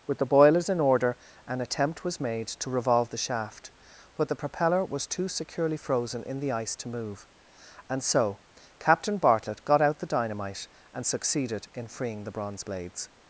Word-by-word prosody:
With 140 - -2
the 140 - +1
boilers 145 +6 +7
in 190 -3 +1
order, 125 -4 +4 0.3
an 125 0 -4
attempt 140 +6 -1
was 180 -1 -4
made 115 -2 -4
to 130 - -5
revolve 120 -2 +3
the 115 - -9
shaft, 110 -3 -4 0.5
but 155 - -1
the 150 - -1
propeller 165 +6 +1
was 140 -6 -4
too 185 +1 -3
securely 160 -2 -3
frozen 120 -5 -2
in 135 0 -7
the 140 -1 -2
ice 115 -2 -2
to - - -9
move, 115 -4 -8 0.6
and 130 0 -4
so 100 -4 +2 0.4
Captain 170 +6 +3
Bartlett 110 - +3
got 145 +1 +5
out 150 0 +3
the - - -7
dynamite 105 -4 -3 0.2
and - - -8
succeeded 120 -8 0
in 120 -2 -9
freeing 110 -3 -7
the 110 - -9
bronze 100 -3 -7
blades. 90 -1 -7
125 Hz, 180 wpm, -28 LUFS, 115-150 Hz, 0.6 s, boilers